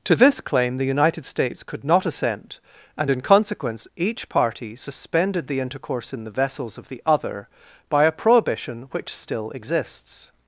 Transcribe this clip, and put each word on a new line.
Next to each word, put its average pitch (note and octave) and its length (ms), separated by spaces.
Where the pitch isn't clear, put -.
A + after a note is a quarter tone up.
To E3+ 100
this C4+ 260
claim B2 360
the C3 140
United D3 340
States - 360
could - 240
not F3+ 220
assent, - 520
and C#3 140
in C3 120
consequence G3 640
each G#3 320
party A#2 480
suspended E3+ 720
the C3+ 120
intercourse B2+ 540
in A#2 100
the A2 80
vessels C3 460
of A2 100
the B2 180
other A2 440
by D3 160
a D#3+ 80
prohibition C3 760
which - 220
still A2 380
exists. - 800